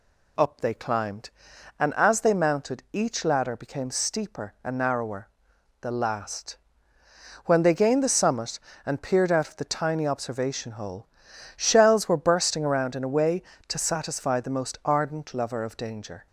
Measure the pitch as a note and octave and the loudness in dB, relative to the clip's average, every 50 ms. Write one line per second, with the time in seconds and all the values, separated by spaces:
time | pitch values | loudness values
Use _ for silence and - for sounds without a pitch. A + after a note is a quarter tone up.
0 | _ _ _ _ _ _ _ - D#3 - _ _ - A#2 A2 _ - - A#2 A2+ | _ _ _ _ _ _ _ 0 0 0 _ _ -4 -4 -4 _ -4 -2 0 0
1 | A2 G#2 G2 G#2+ - - _ _ - - - - - - _ _ D3 D3 - - | 0 -2 -6 -10 -14 -20 _ _ -20 -20 -20 -20 -20 -20 _ _ -2 -2 2 4
2 | E3 G3+ A3+ G#3+ - A3+ G#3 F#3 D#3+ D3+ D3 C#3+ - - C3 - _ _ - G3 | 4 4 4 4 2 2 2 4 2 2 0 0 -4 -8 -10 -10 _ _ -6 -4
3 | A3 A#3 - - - E3 D3 C3+ B2 B2+ A#2 - - - - C#3+ C3 B2+ - - | -4 -4 -4 -2 0 2 2 2 0 -2 -6 -8 -12 -10 -8 -6 -6 -4 -4 -4
4 | - - - A3 G#3+ G3 _ - G#2+ G2 _ _ - - C3 B2+ C3 B2+ B2+ A#2+ | -4 -4 -4 -6 -6 -6 _ -10 -12 -12 _ _ -8 -6 -2 0 0 0 0 0
5 | A#2 A2 G#2 G2 G2 _ _ _ _ _ _ _ _ _ _ _ - B2 A#2+ A#2+ | -2 -4 -8 -10 -12 _ _ _ _ _ _ _ _ _ _ _ -8 -4 -2 0
6 | A#2+ A2+ A2 G#2 F#2 - - - - - - _ _ _ _ _ _ _ _ _ | 0 0 -2 -4 -8 -10 -12 -12 -12 -16 -20 _ _ _ _ _ _ _ _ _
7 | _ _ - - - - - - _ - E3+ E3 E3+ F3 E3 - G#3 A3 B3+ C#4 | _ _ -20 -20 -20 -20 -20 -12 _ 4 4 6 6 4 4 6 4 4 4 4
8 | C4+ B3+ - - G3 E3+ C3+ A2+ A2+ - - - _ - - - _ C3+ C#3+ C#3 | 2 2 2 2 2 2 2 0 -6 -8 -10 -14 _ -20 -20 -10 _ -6 -6 -6
9 | - - F#3+ F#3 F#3 F3 F3 D#3+ D3+ - - - C#3+ _ - - E3+ D#3+ D#3+ D#3+ | -2 2 4 4 4 4 2 2 0 -2 -8 -10 -8 _ -6 -4 -2 -2 0 0
10 | D#3 D3 C#3 - - - A#2+ C3 B2+ C3+ C3+ - - B2 A2 A2+ G#2 G2 F2+ G2+ | 0 -2 -2 -4 -6 -8 -4 -2 -2 -2 -4 -6 -10 -10 -10 -8 -8 -8 -8 -10
11 | - _ _ _ - - - - - - - - - - - A3+ G#3+ A3 A3 G#3+ | -14 _ _ _ -20 -20 -20 -20 -20 -20 -10 -4 0 4 6 8 8 8 6 4
12 | - - F3+ D3 - E3+ E3+ F3+ - - - D#3+ D3+ D3 C#3 C3+ C3 B2+ B2 C3+ | 2 0 0 2 4 4 4 4 2 -2 -2 -2 0 0 0 0 0 -2 -4 -4
13 | C3 C3 C3+ D3+ D#3 D#3+ E3+ F#3 _ - - _ _ - - B2 - - E3 D#3+ | -4 0 0 2 2 2 0 -2 _ -12 -20 _ _ -8 -6 -4 -2 -2 -2 -2
14 | D3+ - D3+ - - C#3 B2+ B2+ A#2+ C3 C3+ C3 C3 - - - _ D3+ D3 D3 | -4 -8 -10 -4 -2 0 0 0 0 -2 -4 -4 -4 -6 -10 -6 _ 0 2 2
15 | D3+ C3+ D3+ D#3 D3 - - B2 A#2 A2+ B2+ A#2 A2 A2+ - - B2 A2+ A2+ G#2+ | 0 -2 -6 -12 -12 -8 -6 -6 -4 -4 -4 -6 -6 -6 -8 -8 -8 -8 -8 -10
16 | G#2 - F2 G2 - _ | -12 -14 -16 -18 -18 _